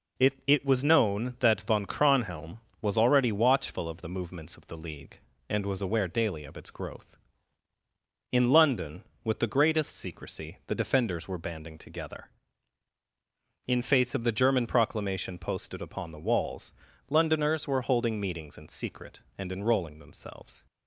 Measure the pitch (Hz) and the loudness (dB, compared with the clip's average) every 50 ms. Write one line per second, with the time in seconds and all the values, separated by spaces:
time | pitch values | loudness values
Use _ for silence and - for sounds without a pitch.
0 | _ _ _ _ 127 135 - _ _ - 147 139 - 139 131 127 135 147 165 147 | _ _ _ _ 4 4 4 _ _ 2 2 4 4 2 2 2 4 4 6 6
1 | 117 104 101 104 117 127 120 - - 113 110 - - - 110 104 101 - - - | 6 4 2 0 -2 -4 -2 2 4 4 4 2 2 0 0 0 0 -4 0 2
2 | 151 143 139 131 107 95 87 78 76 82 107 113 _ _ _ _ - 104 98 110 | 4 4 4 4 2 -2 -6 -6 -8 -10 -12 -12 _ _ _ _ -2 0 4 4
3 | 113 123 147 139 127 120 104 101 113 123 135 135 - - - 95 85 82 80 78 | 4 6 6 4 4 2 2 4 4 4 4 2 0 -6 -6 -4 -4 -4 -6 -6
4 | - 82 90 95 90 82 80 82 78 76 - - - - 85 80 80 82 76 71 | -6 -6 -4 -4 -4 -4 -6 -10 -8 -10 -12 -12 -10 -12 -10 -8 -8 -8 -8 -10
5 | - - - - _ _ _ _ _ _ 104 107 95 101 98 90 98 92 107 110 | -12 -16 -20 -20 _ _ _ _ _ _ -2 -2 0 -2 -2 -2 -2 0 0 0
6 | 98 85 - 117 113 104 87 76 73 71 73 - 87 - _ - 95 82 69 - | 0 0 0 0 0 0 -2 -4 -8 -8 -10 -10 -12 -12 _ -6 -6 -6 -6 -10
7 | - _ - _ _ _ _ _ _ _ _ _ _ _ _ _ _ _ _ _ | -14 _ -20 _ _ _ _ _ _ _ _ _ _ _ _ _ _ _ _ _
8 | _ _ _ _ _ _ - 123 123 120 135 160 160 147 127 92 82 73 78 92 | _ _ _ _ _ _ 2 4 4 6 6 6 6 4 2 -2 -4 -6 -8 -12
9 | - _ _ _ _ 113 107 - 120 107 - 135 147 160 151 160 151 - - - | -14 _ _ _ _ -2 0 0 -2 0 2 2 2 2 2 0 0 0 0 0
10 | - 92 - - 73 - - - 80 78 80 - _ - 107 101 110 - - 131 | -2 -2 -8 -8 -10 -10 -8 -8 -8 -8 -10 -14 _ -6 -2 -2 0 2 2 2
11 | 123 104 90 82 - - 95 85 82 90 82 80 78 80 80 78 - - 78 80 | 2 2 -2 -4 -4 -4 -6 -4 -4 -6 -6 -6 -8 -10 -12 -12 -14 -10 -8 -8
12 | 78 73 - - - _ _ _ _ _ _ _ _ _ _ _ _ _ _ _ | -8 -8 -10 -12 -14 _ _ _ _ _ _ _ _ _ _ _ _ _ _ _
13 | _ _ _ _ _ _ _ _ _ _ _ _ _ - 127 123 117 - 143 127 | _ _ _ _ _ _ _ _ _ _ _ _ _ 0 0 0 2 2 2 2
14 | 127 - - 123 113 120 107 - 127 135 135 131 120 - - 123 113 - - 110 | 4 2 0 0 0 0 2 4 2 4 4 2 0 2 4 2 2 4 0 -2
15 | 104 98 95 92 - - 90 87 - - 98 90 - - - 87 85 85 - 98 | -2 -2 -2 -2 -4 -8 -8 -6 -4 -4 -4 -4 -6 -8 -8 -8 -8 -6 -6 -8
16 | 85 82 80 78 80 104 120 104 78 65 65 - - - _ - - - _ _ | -8 -6 -8 -6 -2 0 0 0 0 -2 -6 -8 -10 -14 _ -18 -20 -20 _ _
17 | _ _ 143 156 165 156 156 151 147 151 160 156 - 151 135 131 120 - 131 120 | _ _ 2 2 4 4 2 2 2 0 0 -2 -2 -2 -2 -2 2 2 0 2
18 | 117 117 110 104 101 95 85 80 78 76 - - 78 73 - - - 104 _ - | 2 0 -2 -2 -2 -4 -4 -6 -8 -10 -12 -14 -12 -8 -6 -6 -6 -6 _ -10
19 | 71 69 - - _ _ _ - 98 92 92 95 101 113 113 101 85 76 76 78 | -14 -14 -16 -18 _ _ _ -8 -6 -6 -4 -2 2 2 2 2 0 -4 -10 -14
20 | 73 71 - - - - - - - - - - _ _ _ _ _ | -16 -16 -14 -12 -12 -12 -12 -14 -16 -16 -18 -20 _ _ _ _ _